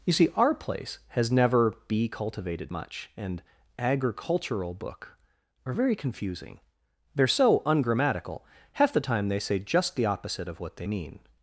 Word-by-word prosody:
You 175 - +3
see, 165 0 +6
our 245 +7 +5
place - - -7
has 120 -1 0
never 125 -3 +5
be 110 +1 0
cultivated 105 -7 -6
much - - -8
and 90 -3 -7 0.3
agricultural 125 - -1
book 90 - -12 0.5
are 130 - -4
very 250 - +2
confusing. 105 - -7 0.6
They're 135 -1 +5
so 255 - +5
ungrammatical. 145 -3 +1 0.3
Half 285 -1 +4
the 150 - +3
time 115 -7 -1
they 100 0 0
say 100 -1 -1
just 175 - +1
the 125 -5 +1
opposite 100 -3 -3
of - - -10
what - - -9
they - - -8
mean." 100 -8 -6
120 Hz, 160 wpm, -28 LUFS, 100-150 Hz, 0.6 s, see